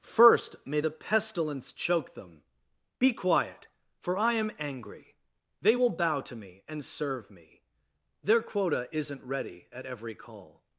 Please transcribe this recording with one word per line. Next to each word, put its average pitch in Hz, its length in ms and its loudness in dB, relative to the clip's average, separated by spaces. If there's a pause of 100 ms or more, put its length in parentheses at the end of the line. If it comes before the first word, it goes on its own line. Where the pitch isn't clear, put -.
"First - 640 4
may 147 160 0
the 147 120 0
pestilence 156 800 0
choke - 400 -2
them! 87 300 -16 (560)
Be 254 140 4
quiet, 139 540 0 (320)
for 180 180 -2
I 233 180 2
am 214 220 -2
angry! 113 600 -10 (440)
They 233 140 6
will 247 180 4
bow 160 300 0
to - 160 -10
me 95 320 -16
and 151 160 -6
serve 135 460 -2
me. 87 320 -20 (600)
Their 220 200 4
quota 175 500 0
isn't 143 320 -4
ready 120 480 -6
at 127 140 -10
every 117 300 -8
call." 92 500 -18 (140)